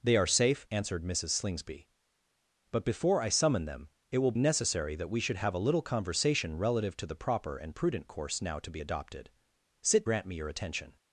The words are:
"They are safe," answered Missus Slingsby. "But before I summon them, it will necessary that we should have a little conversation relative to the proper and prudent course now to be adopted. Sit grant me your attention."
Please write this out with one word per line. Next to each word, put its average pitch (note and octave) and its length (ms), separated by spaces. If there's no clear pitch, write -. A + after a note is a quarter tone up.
"They A#2+ 140
are F#2 100
safe," B2+ 420
answered G2 360
Missus F2 260
Slingsby. E2 560
"But A2+ 100
before E3 380
I A2 80
summon A2+ 360
them, C#2+ 220
it C3 60
will C3 200
necessary F#2 600
that E2+ 140
we A2+ 100
should A2 160
have G2 180
a F2+ 80
little D3+ 200
conversation F#2+ 760
relative G#2 380
to - 100
the D2+ 100
proper G#2 400
and D#2 160
prudent C#3 360
course - 340
now D#2+ 160
to D#2+ 140
be D#2 100
adopted. C#2+ 500
Sit - 260
grant A2 200
me F2+ 120
your D#2 120
attention." D2 460